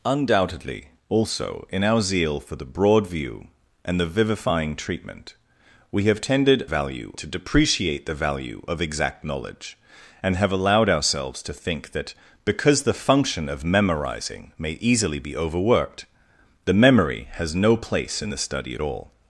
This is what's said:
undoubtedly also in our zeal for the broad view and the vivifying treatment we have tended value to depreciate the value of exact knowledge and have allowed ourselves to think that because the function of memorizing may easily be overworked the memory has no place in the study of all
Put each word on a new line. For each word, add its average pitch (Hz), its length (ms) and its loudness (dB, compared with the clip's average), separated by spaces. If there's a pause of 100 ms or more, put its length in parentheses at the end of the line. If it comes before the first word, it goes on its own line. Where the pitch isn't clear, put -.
undoubtedly 95 800 0 (240)
also 101 600 -2
in 95 140 -2
our 110 180 4
zeal 85 380 0
for - 160 -10
the 73 100 -12
broad 101 400 4
view 65 400 -8 (400)
and 87 140 0
the 87 60 2
vivifying 85 720 0
treatment - 600 -10 (560)
we 101 140 0
have 107 140 4
tended 135 460 4
value 67 500 -4
to - 120 -12
depreciate 87 760 0
the 80 100 -6
value 69 540 -4
of 82 140 -2
exact 76 420 -4
knowledge 65 540 -10 (440)
and 95 140 0
have 98 160 2
allowed 101 380 4
ourselves 71 520 -2
to - 120 -10
think - 380 -8
that - 200 -6 (320)
because 139 380 2
the 113 100 2
function 131 560 0
of 69 160 -8
memorizing 69 920 0
may 80 180 -6
easily 107 420 0
be 69 160 -8
overworked 82 680 0 (640)
the 92 80 4
memory 95 580 6
has 80 220 -4
no 107 240 4
place 82 420 -4
in 110 80 -8
the 69 80 -6
study 64 380 -6
of 65 80 -6
all 62 300 -6 (200)